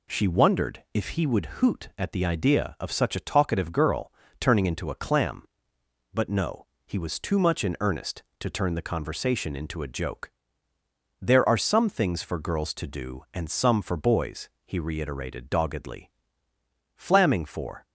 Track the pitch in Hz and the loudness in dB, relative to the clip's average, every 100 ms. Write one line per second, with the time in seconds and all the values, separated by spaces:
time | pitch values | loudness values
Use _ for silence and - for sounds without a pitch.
0 | _ - 98 85 151 175 65 - _ 107 | _ 0 2 6 6 4 -2 -6 _ -4
1 | - - 156 113 82 - 254 - - - | -2 -2 0 0 -2 0 0 0 -10 -6
2 | 92 92 90 82 131 135 - - 92 - | -4 0 0 0 2 2 0 -8 -8 -2
3 | 123 92 - 147 147 101 85 85 151 67 | -2 -2 2 2 4 0 0 0 0 0
4 | - _ _ _ - 110 92 82 82 67 | -6 _ _ _ 4 6 4 0 -6 -6
5 | - 147 87 50 _ _ _ _ _ _ | 0 0 0 -4 _ _ _ _ _ _
6 | _ 107 110 98 73 - - _ _ 98 | _ -4 0 0 -2 -6 -18 _ _ -4
7 | 82 - - 202 175 160 95 - 104 78 | -4 -6 -2 2 2 0 -2 0 0 0
8 | - - _ _ 98 - 92 82 - 82 | -6 -12 _ _ -8 -2 -2 -2 -4 -6
9 | 78 80 131 127 82 69 76 82 69 - | -4 -4 -4 -4 -4 -6 -6 -8 -8 -6
10 | 82 - - _ _ _ _ _ _ _ | -6 -6 -16 _ _ _ _ _ _ _
11 | _ _ 92 131 107 120 - 214 226 - | _ _ 4 6 6 2 4 2 2 0
12 | 95 87 - 87 78 80 78 - 76 67 | -2 -2 -4 -6 -2 -2 -2 -6 -8 -6
13 | 64 65 - 92 82 - 127 110 - 82 | -8 -10 -10 -8 -6 0 2 2 0 -2
14 | 120 104 62 50 - _ _ 90 78 78 | 2 2 0 -8 -18 _ _ -4 -2 -4
15 | 76 69 65 60 62 85 80 71 65 50 | -4 -6 -6 -10 -2 0 0 -4 -10 -14
16 | - _ _ _ _ _ _ _ _ _ | -16 _ _ _ _ _ _ _ _ _
17 | - 196 175 101 76 - 62 50 _ | 4 6 6 4 0 -6 -8 -10 _